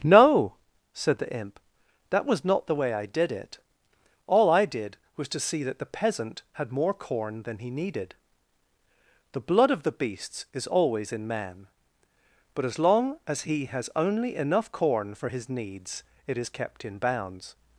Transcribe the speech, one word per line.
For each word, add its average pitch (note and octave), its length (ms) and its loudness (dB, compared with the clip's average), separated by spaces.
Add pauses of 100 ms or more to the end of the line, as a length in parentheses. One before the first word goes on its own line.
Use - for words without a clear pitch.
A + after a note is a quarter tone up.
"No," G3 520 8 (400)
said - 240 0
the C#3 120 -6
imp, G#2 280 -10 (500)
"that G3 160 0
was G3 180 0
not F#3 220 2
the E3+ 80 0
way C#3 180 2
I G#2 140 -2
did D#3 260 -2
it. - 280 -10 (680)
All G3+ 240 6
I F#3 160 6
did A2 320 -8 (180)
was C#3+ 120 -6
to D#3 120 -6
see D3+ 220 -4
that C3+ 160 -6
the - 80 -8
peasant - 560 -4 (120)
had B2+ 180 -6
more D#3 240 0
corn A2 480 -6
than A2 160 -10
he B2 100 -10
needed. C3+ 460 -8 (1160)
The C3 120 -8
blood A3 240 4
of F3 140 -2
the D#3 80 0
beasts - 600 -8
is C3 120 -8
always B2+ 460 0
in A2 160 -8
man; G2 400 -8 (880)
but C3+ 100 -2
as A#2+ 140 -6
long A3+ 480 4
as D3 160 -4
he D#3 220 -2
has B2+ 300 -8
only G#3+ 400 -2
enough E3+ 360 0
corn A2 420 0
for A#2+ 160 -8
his A#2+ 220 -8
needs, G2 540 -8 (220)
it B2 120 -4
is A#2+ 100 -4
kept - 380 -10
in G2+ 120 -10
bounds. G2+ 580 -4 (220)